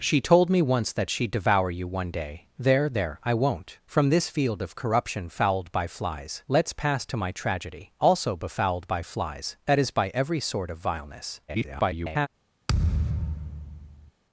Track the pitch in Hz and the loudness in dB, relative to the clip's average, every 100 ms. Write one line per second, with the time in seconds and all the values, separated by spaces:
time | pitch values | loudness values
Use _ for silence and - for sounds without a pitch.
0 | - 143 - 175 175 185 135 127 107 - | 2 0 6 6 8 4 4 2 0 -2
1 | 98 - 120 107 92 98 92 87 90 92 | -2 -2 -2 2 4 4 4 -2 -4 -4
2 | 90 85 73 78 _ - 127 131 147 113 | -2 -4 -6 -10 _ -2 2 4 2 0
3 | 85 - 120 117 135 90 - - _ - | -2 -2 -2 2 2 0 -8 -20 _ 2
4 | 143 170 - - 131 98 87 - 120 113 | 4 4 2 -2 -2 -2 -6 -4 0 0
5 | - 107 87 - 104 95 87 95 87 - | 0 -8 -8 0 2 2 -2 -4 -4 -4
6 | 92 76 - - - 139 165 - 147 139 | -6 -6 -10 -14 0 2 2 -2 -2 -2
7 | - 117 92 - 117 92 90 80 95 _ | -2 -4 -2 -2 -2 -2 -6 -14 -18 _
8 | 156 180 - 87 95 - 98 90 - 87 | 4 4 0 -4 -6 0 0 0 -2 -4
9 | 85 113 82 71 - - - 143 135 - | -4 -4 -6 -6 -10 -8 2 2 2 0
10 | 98 123 139 165 - 107 87 82 92 82 | 0 -2 -2 -2 -2 -4 -4 -4 -4 -4
11 | 71 - - - - 78 - - 98 82 | -8 -14 -14 -14 -6 -4 -4 0 0 0
12 | 82 147 143 _ _ _ - - - - | -2 -2 -4 _ _ _ -2 2 2 2
13 | - - - - - - - - - - | 0 -2 -4 -6 -8 -12 -14 -16 -18 -20
14 | - _ _ | -20 _ _